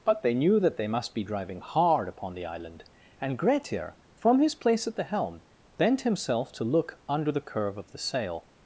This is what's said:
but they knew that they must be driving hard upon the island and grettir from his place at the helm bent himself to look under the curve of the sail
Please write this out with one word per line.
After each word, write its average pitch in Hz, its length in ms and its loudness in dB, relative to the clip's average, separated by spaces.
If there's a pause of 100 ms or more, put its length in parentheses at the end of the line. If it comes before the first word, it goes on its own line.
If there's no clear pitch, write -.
but 131 180 2
they 120 120 2
knew 165 260 4
that 185 180 2
they 107 100 -2
must 113 260 -2
be 110 100 -2
driving 95 380 -6
hard 156 480 2
upon 92 240 -10
the 90 120 -8
island 82 380 -10 (360)
and 135 180 -4
grettir 156 600 -2 (180)
from 247 240 4
his 302 160 2
place 226 320 0
at 220 80 -6
the 190 80 -4
helm 123 380 -4 (360)
bent 247 240 4
himself 135 520 0
to - 100 -4
look 135 440 0
under 147 240 0
the 143 100 -2
curve 101 360 -4
of 98 140 -14
the - 60 -16
sail 90 500 -4 (180)